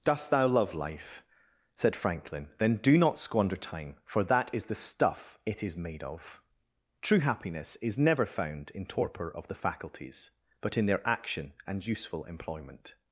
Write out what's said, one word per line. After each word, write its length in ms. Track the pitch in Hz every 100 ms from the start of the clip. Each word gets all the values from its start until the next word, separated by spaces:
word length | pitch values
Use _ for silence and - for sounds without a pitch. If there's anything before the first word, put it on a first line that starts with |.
"Dost 260 | - 147 -
thou 180 | 139 131
love 260 | 123 101
life?" 500 | 80 76 80 - - _ _ _ _ _
said 220 | - 117
Franklin," 540 | - 98 82 - 73 73 -
Then 200 | 110 110
do 200 | 139 160
not 220 | 165 -
squander 380 | - 113 98 90
time 420 | - 82 73 -
for 200 | - 110
that 300 | 95 127 127
is 120 | 117 -
the 80 |
stuff 640 | 107 - - 117 - - - -
it 160 | 104
is 140 | 101 82
made 280 | 85 76
of." 380 | 69 82 - - _ _ _ _ _ _
True 180 | - 208
happiness 560 | 143 110 98 82 76 -
is 220 | 117 104
never 280 | 151 147 110
found 440 | - 80 76 73
in 140 | 98 92
torpor 440 | - 80 - 85
of 140 | - -
the 60 |
faculties, 760 | - 92 - 78 - 65 - - _ _ _
but 160 | 107 -
in 100 | 104
their 200 | 98 -
action 460 | 113 - - 71 - -
and 200 | 95 98
useful 380 | 110 - 82
employment. 720 | - 82 - 80 69 65 - - _